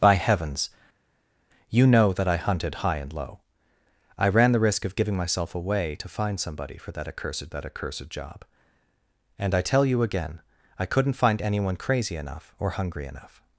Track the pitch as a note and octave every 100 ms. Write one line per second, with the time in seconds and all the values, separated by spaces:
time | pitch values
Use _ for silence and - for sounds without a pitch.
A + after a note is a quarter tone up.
0 | G2+ F#2+ - G2 D#2 C#2 - _ _ _
1 | _ _ _ _ _ _ _ A2+ C3 A#2
2 | G#2 F#2 F#2 F2 - F2 E2+ - F#2 D2+
3 | C#2 D#2+ C#2 - _ _ _ _ _ _
4 | _ - G2 G#2 A#2+ A#2+ A2 G2+ G2 -
5 | G#2 F#2+ F2 - E2+ F2 F2 G2+ E2 D2
6 | - - G#2+ G2 - D2 C#2 C#2+ - -
7 | D#2 - D2+ - C#2+ D2 D2+ - C#2+ -
8 | D2+ - C#2 - - _ _ _ _ _
9 | _ _ _ - G2 F#2 - C3+ C#3 B2
10 | A2+ F#2 D#2 E2 _ _ _ - - -
11 | C3+ C3 A#2+ G#2+ G#2+ G#2 G2 F2+ - C3
12 | A2+ D#2+ C#2+ D2+ - _ F#2 - F#2 D#2+
13 | C#2 C2+ - _ _